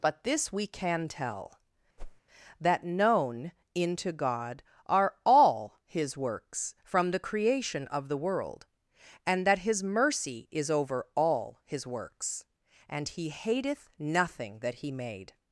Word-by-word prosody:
But 155 0 +1
this 295 +4 +1
we 205 +1 -2
can 170 -4 -2
tell, 120 -10 -8 1.0
that 175 +1 +3
known 175 - +2 0.2
into 175 +1 -1
God 120 -5 -3 0.2
are 195 +1 +4
all 110 - +7
His 155 -3 -3
works 135 -2 -4
from 180 -1 +2
the 190 +1 0
creation 220 - 0
of 140 -1 -4
the 145 - -1
world; 190 - -4 0.6
and 185 +1 +2
that 195 -1 +7
His 215 0 +1
mercy 195 - +1
is 155 0 -2
over 135 -5 0
all 155 +2 +1
His 140 -3 -7
works, 125 -1 -6 0.4
and 145 0 -4
He 170 -3 -6
hateth 240 - -2
nothing 150 - -1
that 120 +1 -4
He 145 +3 -7
made. 115 -7 -9
165 Hz, 135 wpm, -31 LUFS, 135-195 Hz, 1.0 s, all